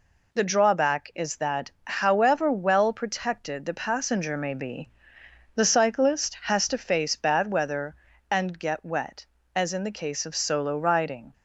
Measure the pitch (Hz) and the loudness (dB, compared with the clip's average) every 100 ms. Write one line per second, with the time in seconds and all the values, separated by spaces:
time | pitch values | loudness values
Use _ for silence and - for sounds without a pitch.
0 | _ _ _ - 190 196 208 180 147 143 | _ _ _ -2 0 4 4 6 2 0
1 | - - 160 - 147 139 135 _ - - | -4 -8 -6 -4 -2 -2 -6 _ -10 0
2 | 196 196 233 285 311 220 180 190 220 226 | 2 4 4 4 2 0 2 4 2 0
3 | 226 - 233 226 - 143 151 170 - 247 | -8 -6 -6 -6 -6 -6 -6 -6 -4 -2
4 | - 220 156 147 143 135 131 123 156 _ | 0 -2 -2 -4 -4 -6 -8 -8 -12 _
5 | _ - - - - - 214 240 226 226 | _ -20 -20 -20 -8 0 4 4 4 4
6 | 269 302 - - - 208 - 254 - 170 | 2 2 -6 -8 -2 0 0 -4 0 0
7 | 151 - 156 156 208 185 143 143 147 - | 0 -2 2 2 2 0 0 -4 -6 -12
8 | _ _ _ 196 185 170 160 156 170 160 | _ _ _ -2 -2 -4 -4 -4 -4 -6
9 | - - - _ _ 185 180 185 208 208 | -6 -12 -20 _ _ -2 -2 -2 -6 -6
10 | 151 147 160 160 - 147 143 147 165 170 | -8 -6 -8 -6 -2 -2 -2 0 2 2
11 | 160 127 117 _ | 0 -8 -14 _